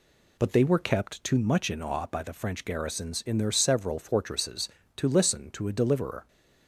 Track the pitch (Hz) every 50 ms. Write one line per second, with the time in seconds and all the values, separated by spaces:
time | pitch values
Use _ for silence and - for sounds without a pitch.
0 | _ _ _ _ _ _ _ _ 120 107 - 120 131 151 180 165 - - - 98
1 | 101 - - - _ - 135 127 110 104 143 185 - - 82 78 82 73 71 76
2 | 80 - - 80 78 - 95 - - 101 90 - - - 87 80 78 76 - -
3 | 90 82 - - - 120 113 107 107 107 104 - - - 135 117 98 92 80 80
4 | - - 127 107 - - - - - - 60 - - - - _ _ _ _ -
5 | - 139 131 185 180 - - 71 69 69 - - 104 101 101 113 120 117 143 131
6 | 92 64 - - - _ _ _ _ _ _ _ _